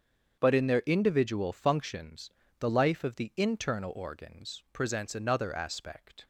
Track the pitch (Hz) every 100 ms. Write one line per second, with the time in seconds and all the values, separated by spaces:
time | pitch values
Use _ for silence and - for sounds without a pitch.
0 | _ _ _ _ 131 131 131 123 147 175
1 | 208 147 120 107 92 - 143 151 - 90
2 | 80 - - _ _ _ 120 120 143 160
3 | 135 117 113 - 208 220 - 107 95 -
4 | 87 73 80 78 - - _ - 127 113
5 | 104 110 113 127 104 85 80 - - -
6 | _ -